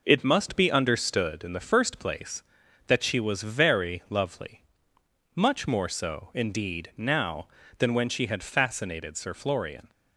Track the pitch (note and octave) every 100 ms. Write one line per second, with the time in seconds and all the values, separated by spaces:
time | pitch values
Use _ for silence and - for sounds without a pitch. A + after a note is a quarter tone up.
0 | - D3 C3+ E3+ - - F3+ C#3 B2+ A#2
1 | - G#2 E2+ D#2 F2 F2 - B3 B3 -
2 | F#2 D2+ - - _ _ _ _ - B2+
3 | - B2+ G#2+ G2 G#2+ A#2+ D#3+ A2+ F2 F2+
4 | - G#2 F#2 - - - _ _ _ _
5 | _ _ _ - A3+ C#4 - A2 F2 -
6 | E2+ D#2 - B2 A2+ G#2 G2 E2+ E2 -
7 | A#2 D3+ F#2+ D#2+ - - - - A#2+ A#2+
8 | B2 - G2+ G2+ - - B2+ - F#2+ E2
9 | D2+ D#2 F#2 F2 C3+ C#3 E2 C#2+ - _
10 | _